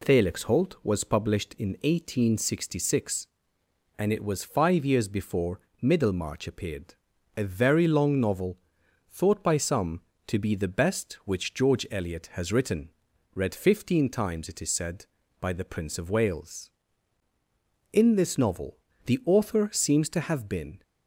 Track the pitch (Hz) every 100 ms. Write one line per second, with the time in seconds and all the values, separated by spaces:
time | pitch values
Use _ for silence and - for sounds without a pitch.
0 | - 135 92 - - 131 185 - - 104
1 | - 110 107 104 - - 104 - 143 170
2 | - 131 117 110 - 104 - 90 - 143
3 | - - - _ _ _ _ _ _ -
4 | 107 107 104 98 - 139 165 180 135 131
5 | 98 101 - 90 85 92 _ _ 123 175
6 | 117 90 78 73 - - 87 73 - _
7 | _ _ _ - 101 92 123 160 170 151
8 | 147 139 110 92 92 90 _ _ _ _
9 | _ - 185 202 180 151 - 135 90 82
10 | _ _ - 110 107 101 98 95 156 -
11 | - - - 92 - - 131 139 - 101
12 | 87 82 - - 85 113 - 85 76 _
13 | _ _ _ 95 92 - 180 208 - 170
14 | 135 - 98 82 80 - - - 85 90
15 | - _ _ _ 92 87 90 - 80 -
16 | 85 107 110 78 76 - - _ _ _
17 | _ _ _ _ _ _ _ _ _ -
18 | 233 208 175 - 117 82 69 _ _ _
19 | - - - 202 208 220 208 - - 147
20 | 156 175 147 151 104 90 73 92 _ _